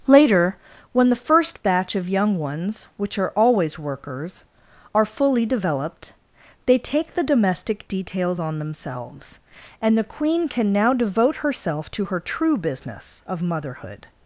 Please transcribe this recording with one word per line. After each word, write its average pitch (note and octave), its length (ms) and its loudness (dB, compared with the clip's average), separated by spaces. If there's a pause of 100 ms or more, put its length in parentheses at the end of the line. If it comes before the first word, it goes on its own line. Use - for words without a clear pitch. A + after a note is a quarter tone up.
Later, A3+ 500 6 (360)
when B3 160 4
the B3 60 4
first D#4 480 0
batch F#3+ 320 0
of F3+ 140 -2
young G3 280 0
ones, D#3+ 500 -6 (100)
which G3+ 200 -4
are F#3+ 180 -2
always G3+ 440 2
workers, C#3+ 640 -8 (520)
are G#3+ 100 4
fully B3+ 400 2
developed, F3 680 -4 (520)
they B3+ 140 6
take D4+ 360 -2
the E4+ 80 0
domestic G#3+ 680 0
details F3+ 520 -4
on D#3 200 -4
themselves, C#3 840 -10 (400)
and A3 160 4
the A3 80 2
queen D#4+ 440 -2
can G#3+ 240 0
now G#3 200 4
devote A#3 440 2
herself E3 560 -4
to G3+ 140 -4
her F3+ 140 -4
true D#4+ 360 0
business C3+ 680 -8
of F3+ 160 -4
motherhood. C#3 680 -6 (160)